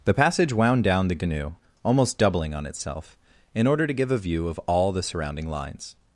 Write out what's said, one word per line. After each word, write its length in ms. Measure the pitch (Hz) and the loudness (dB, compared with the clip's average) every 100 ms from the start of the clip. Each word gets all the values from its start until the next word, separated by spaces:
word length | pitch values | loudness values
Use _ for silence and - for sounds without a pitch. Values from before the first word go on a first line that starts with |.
The 120 | - | 2
passage 360 | 117 151 175 170 | 4 2 4 2
wound 320 | 113 117 127 | 4 2 4
down 260 | 98 92 92 | 2 2 0
the 180 | 85 87 | -2 -2
gnu, 260 | 78 73 82 _ _ | -2 -6 -10 _ _
almost 320 | 107 131 127 - | 0 2 2 2
doubling 380 | 104 87 78 | 2 2 -4
on 100 | 73 | -6
itself, 500 | 73 - - 71 - _ _ _ _ | -8 -10 -8 -10 -12 _ _ _ _
in 140 | 110 120 | 0 2
order 180 | 151 | 2
to 80 | 156 | 0
give 160 | 127 131 | -2 0
a 80 | 127 | 0
view 300 | 90 82 85 | 0 -2 -2
of 100 | 80 | -4
all 260 | - 87 98 | 0 2 2
the 120 | 92 | 0
surrounding 440 | - 87 73 73 80 | -4 -6 -6 -6 -6
lines. 480 | 76 69 - - - _ | -6 -8 -12 -18 -20 _